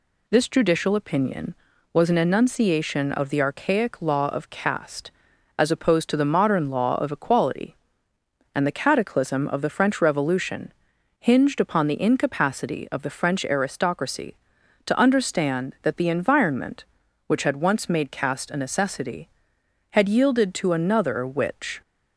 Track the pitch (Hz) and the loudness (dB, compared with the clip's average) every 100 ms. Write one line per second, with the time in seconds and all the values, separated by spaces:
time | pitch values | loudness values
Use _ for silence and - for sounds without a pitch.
0 | _ _ _ 226 - 262 196 170 190 208 | _ _ _ 2 4 2 2 2 0 -2
1 | - 143 131 - 80 - _ _ _ 160 | -2 -2 -2 -4 -10 -12 _ _ _ 2
2 | 170 175 170 196 247 - 214 156 156 151 | 4 2 2 2 2 2 0 0 0 -2
3 | 139 147 139 147 139 - - 196 233 - | -2 -2 -2 0 0 -2 -2 -2 -2 -4
4 | 165 143 143 - - - 151 - - - | -2 0 0 -4 -10 -4 -2 -2 -8 -16
5 | - _ _ _ _ - 151 160 - 165 | -18 _ _ _ _ -2 0 2 2 2
6 | - 147 147 165 214 196 139 135 123 - | 2 0 2 2 2 2 0 -2 0 -2
7 | 143 147 - 240 147 - - _ _ _ | -4 -6 0 2 2 -2 -10 _ _ _
8 | _ _ _ _ _ 143 139 - 277 294 | _ _ _ _ _ -2 -2 0 2 2
9 | 196 - 135 135 143 139 151 - 202 - | 2 -2 0 -2 -2 -4 -4 0 0 4
10 | 165 143 143 185 - - - _ _ _ | 2 2 0 -2 -2 -8 -12 _ _ _
11 | _ _ - 254 277 - 196 165 147 147 | _ _ 4 4 4 2 0 2 0 2
12 | 208 262 285 - 143 - 120 - - 143 | 2 2 0 0 0 0 -8 -8 -8 -8
13 | 147 - 175 185 - 139 135 - 180 180 | -8 -2 -2 0 -2 -2 -2 -2 -4 -2
14 | - - - _ _ _ _ _ - - | -8 -8 -12 _ _ _ _ _ -4 4
15 | 254 262 247 - 143 131 131 - - - | 4 4 0 -2 -2 -2 -6 -4 -4 -2
16 | 170 170 180 285 185 127 85 - - _ | -2 0 2 2 2 -2 -6 -12 -20 _
17 | _ _ _ 156 151 139 175 214 - 165 | _ _ _ -2 0 0 0 0 -2 -2
18 | 143 - 135 135 - 139 131 - 196 - | -4 -4 -4 -4 -8 -8 -4 -2 -4 -4
19 | 127 78 - _ _ _ _ _ _ 214 | -10 -10 -16 _ _ _ _ _ _ 0
20 | 196 220 277 233 202 - 185 165 170 220 | 2 4 2 2 -2 -2 -2 0 2 0
21 | 156 113 127 139 110 - - - _ _ | 0 -2 -4 -2 -4 -4 -12 -12 _ _
22 | _ | _